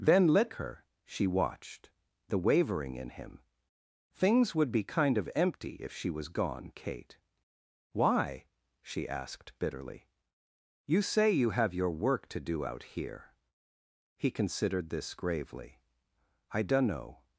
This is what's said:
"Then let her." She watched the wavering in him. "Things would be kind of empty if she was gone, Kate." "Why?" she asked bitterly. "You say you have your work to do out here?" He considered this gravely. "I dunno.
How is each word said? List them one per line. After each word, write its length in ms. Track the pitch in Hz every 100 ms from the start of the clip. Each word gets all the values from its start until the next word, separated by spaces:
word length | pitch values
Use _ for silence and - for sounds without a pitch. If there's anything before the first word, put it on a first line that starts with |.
"Then 280 | 107 185 175
let 220 | 170 240
her." 320 | - 62 58 _ _
She 220 | - -
watched 640 | 95 92 67 - - - - _ _ _ _
the 100 | 95
wavering 580 | 92 156 135 87 67
in 140 | 64 64
him. 320 | 73 55 - _ _ _ _ _ _ _
"Things 400 | - 185 240 233
would 180 | 160 139
be 120 | 110
kind 340 | - - 143 110
of 100 | 82
empty 420 | - 180 - - 73
if 140 | -
she 200 | - 95
was 180 | 76 78
gone, 420 | 98 87 64 -
Kate." 420 | - - 62 - - _ _ _ _ _ _ _
"Why?" 540 | 104 147 233 80 67 _ _ _ _
she 260 | - - 69
asked 480 | 69 65 - - _
bitterly. 500 | 82 67 65 53 _ _ _ _ _ _ _ _
"You 160 | - 180
say 300 | 202 214 214
you 200 | 165 117
have 220 | 101 110
your 180 | 90 90
work 380 | 80 110 131 -
to 100 | 90
do 280 | 71 80
out 300 | 64 60 - -
here?" 380 | 67 53 - _ _ _ _ _ _ _ _ _
He 120 | 135
considered 600 | - 101 - 101 92 82
this 240 | 80 -
gravely. 640 | - 87 82 67 62 60 _ _ _ _ _ _ _ _
"I 120 | 107
dunno. 600 | 98 135 123 73 57 65 _